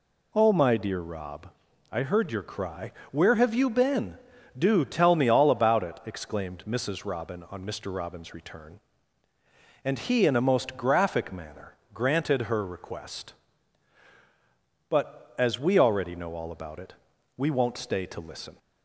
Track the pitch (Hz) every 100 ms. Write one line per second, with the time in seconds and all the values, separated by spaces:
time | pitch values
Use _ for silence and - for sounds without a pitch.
0 | _ _ _ 214 220 185 135 113 98 92
1 | 85 80 76 73 90 _ _ _ _ 110
2 | 131 208 180 110 - - 90 80 104 -
3 | - 139 190 226 240 226 269 220 262 277
4 | 98 85 - - - 127 180 208 135 -
5 | 175 165 127 117 147 110 113 113 87 -
6 | - - - 107 92 90 107 120 - 95
7 | 101 85 82 87 87 98 95 104 101 92
8 | 87 85 82 85 - 80 78 90 _ _
9 | _ _ _ _ _ _ _ _ 135 135
10 | - 247 170 127 131 127 - - 120 156
11 | 196 127 - 92 78 76 - _ _ 104
12 | 127 160 - 135 113 110 95 87 - 80
13 | 78 - - _ _ _ _ _ _ _
14 | - _ _ _ _ _ _ _ _ 151
15 | 123 - - - 123 107 147 196 127 101
16 | 87 87 85 82 82 82 80 78 95 -
17 | _ _ _ - 143 131 120 120 - 98
18 | 92 - 80 73 - 82 _ _